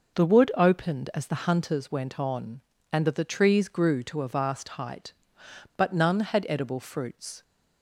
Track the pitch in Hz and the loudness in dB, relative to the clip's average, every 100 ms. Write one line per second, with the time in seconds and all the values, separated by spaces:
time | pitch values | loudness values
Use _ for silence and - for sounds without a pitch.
0 | _ - 170 220 262 - 180 180 - 139 | _ 0 6 8 6 6 4 4 -2 -6
1 | 127 - - 143 - 175 - 147 - 143 | -6 -8 -6 -6 0 0 0 -4 -4 -6
2 | 131 - 135 127 113 123 _ _ _ 156 | -6 -6 -4 -4 -8 -14 _ _ _ 0
3 | 156 147 160 - 202 202 190 - 170 135 | 0 0 -6 2 4 4 0 0 0 0
4 | 123 151 131 147 135 131 - - 123 127 | -4 -6 -4 -2 -4 -6 -12 -10 -10 -10
5 | - _ _ _ - - - - 185 180 | -16 _ _ _ -20 -20 -20 -2 0 4
6 | 165 196 214 214 190 147 127 131 - 151 | 2 2 0 -2 -2 -4 -4 -8 -8 -8
7 | 123 - - - _ _ _ _ | -8 -10 -16 -18 _ _ _ _